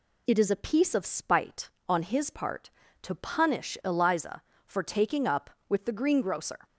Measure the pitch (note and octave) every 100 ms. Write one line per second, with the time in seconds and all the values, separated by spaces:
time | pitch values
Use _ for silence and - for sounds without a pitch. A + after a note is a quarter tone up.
0 | _ _ - A3 G3 G3+ - D#4 F4+ G#3
1 | - - - E3+ - - - _ - F3
2 | F3 B3+ C#4+ - D#3 - - _ _ _
3 | - F3 - - D#4+ F#3 - - F#3+ F3
4 | F3 F3 - - _ _ _ G3 F3 G#3
5 | G#3+ D4 A#3 C#3+ - _ _ G3 - G#3
6 | C#4 C#4+ F#3+ D#3 - - _